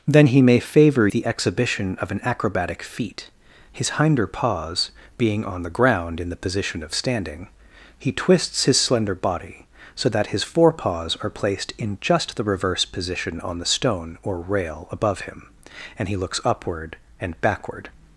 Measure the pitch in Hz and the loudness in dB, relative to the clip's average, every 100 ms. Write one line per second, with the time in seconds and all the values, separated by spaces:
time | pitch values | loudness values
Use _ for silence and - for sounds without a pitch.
0 | - 151 147 135 127 123 - 156 151 135 | 6 8 8 8 8 6 6 6 8 6
1 | 104 117 117 - 110 92 120 - 98 92 | 4 2 -2 -2 -2 0 -2 -2 -4 -4
2 | 95 101 123 120 - 95 87 - - - | -4 -4 -4 -2 -2 -2 -4 -8 -12 -8
3 | 107 - - _ - - - - 113 - | -8 -8 -18 _ -20 -20 -20 -6 -6 2
4 | 156 139 98 - 123 90 78 85 - - | 4 4 2 0 -2 -2 -4 -4 -6 -8
5 | - - 113 104 104 92 87 85 127 98 | -20 -2 0 0 -4 -6 -6 2 2 2
6 | 85 85 87 85 95 95 - 85 76 - | -2 -6 -6 -6 -4 -2 -4 -6 -6 -6
7 | 127 120 80 78 90 _ - - - _ | -4 -4 -6 -12 -16 _ -20 -20 -20 _
8 | 135 - - 185 - - - 127 - 117 | -6 -2 4 4 2 0 2 2 2 0
9 | 101 92 101 85 - - - - - - | 0 -2 -2 -2 -8 -20 -20 -20 -20 -4
10 | 123 107 104 104 - 165 165 160 107 85 | -2 0 -2 -4 -2 4 4 4 -4 -4
11 | 82 - 104 - 104 98 - - 110 98 | -4 -4 -6 -2 -2 -2 -6 -6 -6 -4
12 | - 170 - - 104 92 95 90 - - | 0 0 0 -4 -2 0 0 -2 -4 -4
13 | 87 87 - 82 92 85 87 - 135 92 | -6 -4 -6 -6 -8 -6 -2 0 0 0
14 | 82 85 110 90 87 101 82 78 90 101 | -6 -10 -6 -6 -2 -2 -2 -8 -12 -2
15 | 107 92 - - - - - - - - | 0 0 -8 -14 -20 -20 -20 -20 -18 -6
16 | 95 101 90 - 127 113 - 82 80 - | -4 -2 -4 -2 -2 -2 -4 -8 -10 -14
17 | - - 98 - 110 95 - - - - | -20 -10 -10 -2 -2 -2 -8 -12 -16 -20
18 | - | -20